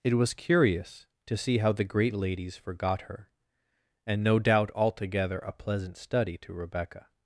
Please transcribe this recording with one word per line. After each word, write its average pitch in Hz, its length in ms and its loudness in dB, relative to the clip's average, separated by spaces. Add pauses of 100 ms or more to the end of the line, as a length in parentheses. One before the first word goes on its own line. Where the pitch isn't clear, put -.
It 120 120 4
was 120 180 2
curious 135 720 2 (220)
to 113 100 -2
see 123 220 0
how 110 120 4
the 107 120 0
great 107 300 2
ladies 92 440 -4
forgot 92 460 -4
her, - 260 -14 (760)
and 104 180 0
no 110 160 6
doubt 107 340 4
altogether 98 640 -2
a 98 140 -8
pleasant 95 440 -6
study 104 440 -2
to - 140 -16
Rebecca. 87 540 -8 (180)